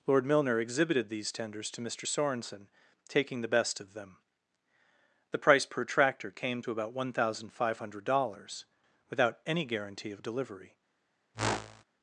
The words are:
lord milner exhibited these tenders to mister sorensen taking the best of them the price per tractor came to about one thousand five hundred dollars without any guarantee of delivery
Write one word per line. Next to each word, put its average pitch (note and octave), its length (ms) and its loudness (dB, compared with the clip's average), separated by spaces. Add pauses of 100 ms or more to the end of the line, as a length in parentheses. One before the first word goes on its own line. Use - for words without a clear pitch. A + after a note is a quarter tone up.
lord C3+ 180 6
milner C#3 340 4
exhibited A#2+ 500 2
these G#2+ 220 -4
tenders G#2+ 400 -8
to - 100 -10
mister - 260 -6
sorensen A#2 640 -2 (420)
taking C3+ 320 0
the A2+ 60 -2
best A#2 320 2
of G2 160 -16
them G2 220 -14 (1120)
the D3+ 80 -4
price C#3 260 8
per - 180 -4
tractor C3 460 2
came B2 320 -6
to A#2+ 140 -6
about A2 200 -4
one C3 200 -4
thousand A2 400 -2
five A2+ 260 -2
hundred G#2 260 -10
dollars B2 600 -2 (440)
without A#2+ 380 2
any E3 180 0
guarantee G#2 460 -6
of G2+ 140 -12
delivery A2+ 520 -6 (1300)